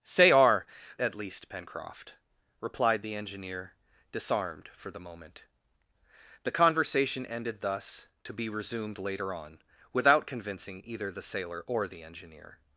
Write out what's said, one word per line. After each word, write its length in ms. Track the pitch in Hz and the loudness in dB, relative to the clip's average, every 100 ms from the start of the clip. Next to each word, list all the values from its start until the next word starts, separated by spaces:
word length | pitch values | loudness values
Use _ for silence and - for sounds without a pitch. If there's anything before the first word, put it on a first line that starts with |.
"Say 280 | - - 180 | -2 6 8
'our' 340 | 135 127 101 - - - - | 10 8 6 0 -20 -20 -4
at 140 | 120 | -4
least, 340 | 104 101 - - | -2 -10 -10 -10
Pencroft," 680 | 95 90 - 80 - - - _ _ _ _ | -12 -10 -12 -12 -14 -18 -20 _ _ _ _
replied 400 | 113 - 120 110 | -8 4 4 4
the 140 | 107 | 0
engineer, 580 | 104 104 101 92 92 92 _ _ _ _ | -6 -6 -8 -8 -8 -10 _ _ _ _
disarmed 560 | 113 - 113 90 80 - - | -6 0 0 0 -8 -18 -14
for 140 | 98 | -12
the 100 | 87 | -12
moment. 440 | 90 85 80 - _ _ _ _ _ _ _ - - - | -14 -14 -16 -20 _ _ _ _ _ _ _ -20 -20 -6
The 80 | - | -4
conversation 720 | - 170 160 160 139 135 131 | 6 6 6 2 2 2 -2
ended 380 | 127 117 117 104 | -6 -4 -6 -4
thus, 460 | 101 98 - - - _ | -4 -4 -6 -12 -14 _
to 100 | - | -12
be 160 | 110 113 | -6 -4
resumed 480 | 107 101 117 107 101 | -4 -4 -6 -6 -6
later 340 | 98 98 95 | -6 -4 -4
on, 300 | 87 76 80 _ _ _ | -6 -10 -18 _ _ _
without 360 | 127 139 151 - | 4 6 6 4
convincing 560 | 123 101 95 - 95 | -8 -6 -6 -8 -10
either 260 | 117 110 98 | -10 -6 -6
the 120 | 92 | -6
sailor 420 | - 101 87 85 - | -6 -6 -6 -8 -4
or 220 | 120 95 | -2 -2
the 140 | 87 | -6
engineer. 560 | 80 82 82 78 80 - _ | -14 -16 -16 -18 -20 -20 _